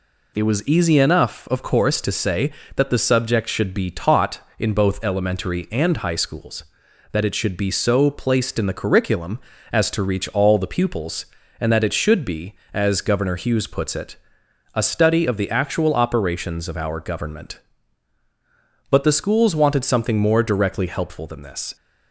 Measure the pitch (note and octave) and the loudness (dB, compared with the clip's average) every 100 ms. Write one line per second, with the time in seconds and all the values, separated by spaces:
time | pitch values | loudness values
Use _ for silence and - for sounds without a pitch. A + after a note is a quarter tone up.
0 | _ _ _ G#2+ G#2+ G#2 C3 E3 E3+ D3+ | _ _ _ -2 0 0 2 2 6 6
1 | C#3 F3 A#2+ - - B2+ - A#2+ G#2+ - | 6 4 2 -2 -6 -6 0 2 2 0
2 | - - G2+ F2 C#3+ - - - C#3 B2 | -4 -2 -2 0 -2 -6 -8 -2 0 0
3 | - A#2 A2+ A#2 - - G2 G2 F#2 - | 2 2 2 0 0 -2 -2 -2 -4 -2
4 | - C3+ F#2+ - _ - A2 G#2 G2+ - | 2 2 2 -4 _ -4 -2 2 2 2
5 | G#2+ F#2+ F#2 F#2 F#2+ F2 F2 A#2 E3+ C#3+ | -2 -2 -2 -2 -4 -4 -4 0 0 0
6 | F2+ E2 - D#2 - - - _ _ _ | -2 -4 -6 -8 -12 -16 -18 _ _ _
7 | _ G#2+ G#2 - G#2+ F2+ G2 - - B2 | _ 0 0 0 -4 -2 -4 0 2 4
8 | C#3+ C#3+ - C3 B2 - G2 F2+ G#2 F#3+ | 2 0 -2 0 0 -2 -2 -2 2 2
9 | - F#2+ E2+ A#2 - - - A#2 G#2 - | 2 -4 -2 -8 -10 -20 -2 0 0 -2
10 | G2 F#2+ - G#2 G#2 G#2+ F#2 - F#3 E2+ | -2 -2 -2 2 4 4 2 -2 -2 -2
11 | D#2+ - - _ _ _ A2+ A2+ G#2 - | -6 -10 -14 _ _ _ 0 2 2 0
12 | - A3 A2+ D#2+ F2+ - _ G#2+ G2+ G2 | 2 2 0 -6 -8 -16 _ -2 0 0
13 | - G2+ F#2+ F2+ B2 A2+ - - D#2+ D#2+ | 0 0 0 -2 0 -2 -2 -6 -6 -6
14 | - - _ _ _ _ _ A2 - - | -10 -16 _ _ _ _ _ -4 -4 2
15 | D#3+ E3 D#3+ G#2 G2+ A#2+ C#3+ - D#3 B2 | 2 2 0 -2 -2 -2 -4 -2 0 2
16 | A#2+ A#2+ F#2+ E2+ - E2+ E2 E2 D#2+ D#2+ | 0 0 0 -2 -4 -6 -6 -6 -6 -6
17 | - E2 D#2 D#2 - - _ _ _ _ | -6 -8 -8 -10 -14 -18 _ _ _ _
18 | _ _ _ _ _ _ _ _ _ C#3 | _ _ _ _ _ _ _ _ _ 2
19 | D3+ C#3+ G3 A3 A3+ D#3+ D3 C#3 - B2 | 4 0 0 2 2 4 2 2 0 0
20 | A#2 A2 G#2+ A2 A2 G2 F#2+ - F2+ - | 0 2 4 2 2 0 0 0 -4 -4
21 | F2 - D#2+ D2 C#2+ - - - _ _ | -6 -8 -12 -12 -12 -12 -12 -14 _ _
22 | _ | _